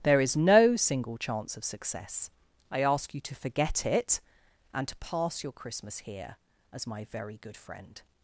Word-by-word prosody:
"There 145 Hz, -2 st, +7 dB
is 130 Hz, 0 st, +2 dB
no 215 Hz, +9 st, +9 dB
single 125 Hz, -, +1 dB
chance 110 Hz, -3 st, -5 dB
of -, -, -14 dB
success. -, -, -5 dB, 0.4 s
I 130 Hz, -, -1 dB
ask 140 Hz, 0 st, +1 dB
you 140 Hz, -, -8 dB
to 140 Hz, -1 st, -9 dB
forget 145 Hz, +4 st, -1 dB
it -, -, +3 dB, 0.5 s
and 135 Hz, 0 st, -3 dB
to -, -, -7 dB
pass 170 Hz, -2 st, -4 dB
your 140 Hz, -, -7 dB
Christmas 110 Hz, -5 st, -9 dB
here 100 Hz, -4 st, -12 dB, 0.3 s
as -, -, -8 dB
my 105 Hz, -2 st, -9 dB
very 105 Hz, -1 st, -10 dB
good 110 Hz, -1 st, -16 dB
friend. -, -, -16 dB
135 Hz, 175 wpm, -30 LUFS, 115-150 Hz, 0.5 s, no